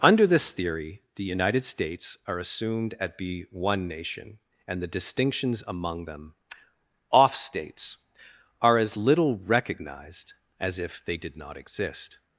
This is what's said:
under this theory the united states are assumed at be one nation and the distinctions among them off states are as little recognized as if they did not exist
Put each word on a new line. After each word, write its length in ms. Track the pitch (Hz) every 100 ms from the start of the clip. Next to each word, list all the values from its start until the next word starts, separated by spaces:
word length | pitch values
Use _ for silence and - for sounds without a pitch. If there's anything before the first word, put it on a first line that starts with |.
under 220 | 147 214
this 260 | 196 170 -
theory 520 | - 87 80 78 98 _
the 100 | -
united 400 | 98 92 92 127
states 540 | 123 - 80 87 - -
are 140 | - 87
assumed 560 | 90 - 113 113 113 -
at 200 | 90 -
be 260 | 92 90 85
one 360 | 90 95 98 90
nation 520 | 80 85 - - 107 _ _ -
and 140 | 92
the 60 | 85
distinctions 760 | 98 - - 135 - 131 113 -
among 400 | 90 87 85 82
them 300 | 73 78 _ _ - _ _ _ _ _
off 240 | 131 135 -
states 600 | - 90 78 - - - _ _ - - _ _
are 160 | 117 117
as 180 | 107 107
little 420 | 110 160 156 107
recognized 920 | 95 117 - 87 73 69 76 85 - - _ _
as 220 | 92 87
if 240 | 87 -
they 140 | - 85
did 180 | 82 73
not 220 | 71 71
exist 600 | - - 92 - - - _